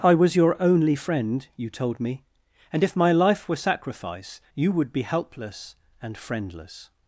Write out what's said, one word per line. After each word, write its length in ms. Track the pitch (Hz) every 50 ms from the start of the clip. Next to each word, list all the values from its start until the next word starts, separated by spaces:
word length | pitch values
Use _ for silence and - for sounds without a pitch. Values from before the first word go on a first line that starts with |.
| -
I 120 | 180 175
was 200 | 160 180 175 170
your 240 | 180 165 165 - -
only 360 | 185 175 180 170 156 156 147
friend, 520 | 143 - - 165 143 113 110 120 135 - _ _
you 140 | - 120 113
told 300 | - - 127 123 117 -
me, 240 | 117 120 131 135 _ _ _ _ _ _ _ _ _ _ -
and 100 | 160 190
if 120 | 185 -
my 160 | 185 170 175
life 360 | 170 165 180 202 208 - -
were 80 | - 170
sacrifice 880 | 143 - 196 175 - - 135 117 - - 90 87 92 98 - - - _ _ _
you 160 | 143 147 196
would 220 | 190 170 151 117
be 100 | - 135
helpless 720 | 120 - 160 170 - _ - - 113 104 - - - - - _ _ _ _ _
and 160 | - 113 107
friendless. 760 | - - - 120 110 101 92 85 82 78 - - - - _ _ _ _